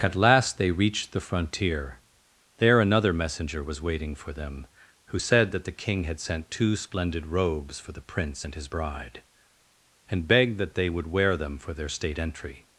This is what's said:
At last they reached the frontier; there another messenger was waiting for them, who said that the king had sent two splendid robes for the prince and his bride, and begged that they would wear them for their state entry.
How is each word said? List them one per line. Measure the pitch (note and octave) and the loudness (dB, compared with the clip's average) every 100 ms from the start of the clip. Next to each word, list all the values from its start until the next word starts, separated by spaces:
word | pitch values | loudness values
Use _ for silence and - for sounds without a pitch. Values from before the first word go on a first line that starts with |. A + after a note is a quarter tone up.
At | F#2+ | 0
last | F2+ A2 C3 - - | 4 8 8 6 0
they | F#2+ | 0
reached | F2 G#2+ G#2 - | 2 2 0 -6
the | G2 | -8
frontier; | - F#2 E2+ - F#2+ D#2 C2+ - _ _ _ _ _ _ | -4 -2 -2 -2 -2 -2 -6 -14 _ _ _ _ _ _
there | A2+ A#2+ | 6 6
another | G2+ G#2+ G#2 | 6 4 4
messenger | E2 D#2+ - D#2 D2+ | 0 -2 -4 -6 -6
was | C#2+ D2 | -6 -6
waiting | E2+ D#2+ D2+ | -4 -4 -6
for | C#2+ - | -8 -10
them, | D#2 D2 C#2 - _ - _ | -10 -10 -10 -14 _ -20 _
who | _ F#2+ | _ -6
said | - A#2+ G#2 | 4 4 4
that | F#2 | -2
the | F2+ | -6
king | - - G2 | -6 -2 -2
had | E2 D#2+ | -2 -6
sent | - E2 D#2+ | -4 -6 -6
two | - A2 G#2+ | 0 0 0
splendid | - F#2 F2+ E2 | -4 -2 -2 -4
robes | D#2 F2+ F#2 D#2 C#2+ C#2+ | -2 0 0 0 -6 -14
for | - | -14
the | D#2 | -16
prince | - - D2+ C#2+ | -6 -4 -4 -6
and | D2+ | -10
his | D2+ | -10
bride, | C#2+ D#2+ D#2 C#2+ - - _ _ _ _ _ _ _ _ - | -8 -6 -4 -6 -12 -16 _ _ _ _ _ _ _ _ -4
and | F#2+ D#2+ | -4 4
begged | A#2+ B2+ G2+ | 6 6 0
that | F#2+ | -4
they | - F2+ | 0 0
would | F2 D#2+ | -2 -2
wear | F#2 G2 E2+ | 2 2 2
them | D2+ C#2 | -4 -8
for | - | -10
their | D#2 D2 | -8 -8
state | - D#2+ D2+ | -6 -6 -4
entry. | D#2+ - C#2+ C2+ _ | -6 -8 -14 -16 _